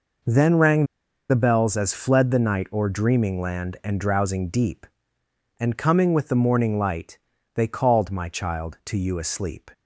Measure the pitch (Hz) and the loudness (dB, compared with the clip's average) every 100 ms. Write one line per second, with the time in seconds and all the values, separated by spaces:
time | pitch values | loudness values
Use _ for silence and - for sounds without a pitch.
0 | _ _ - 120 156 165 156 151 143 _ | _ _ 0 2 4 4 4 4 0 _
1 | _ _ - 127 123 113 113 104 101 - | _ _ -2 2 4 2 2 0 -4 -4
2 | - 131 127 123 113 98 92 107 104 95 | 2 2 4 2 2 0 -2 -2 -2 0
3 | 110 127 104 92 90 90 90 90 104 98 | 2 2 0 -2 -4 -4 -6 -8 -6 -4
4 | 101 98 98 95 90 120 120 - - _ | 0 0 0 -2 -2 -2 -2 -4 -18 _
5 | _ _ _ _ _ _ 117 117 156 175 | _ _ _ _ _ _ -6 -2 0 2
6 | 180 160 - 123 120 123 113 104 101 85 | 2 0 0 0 2 2 0 0 -2 -4
7 | - - _ _ _ - 113 - 131 117 | -10 -20 _ _ _ -4 -4 0 2 2
8 | 92 92 85 - 90 82 82 - - 107 | 2 -6 -6 -6 -6 -6 -8 -12 -8 -4
9 | 92 87 80 - 92 - - _ | -4 -4 -6 -6 -8 -8 -20 _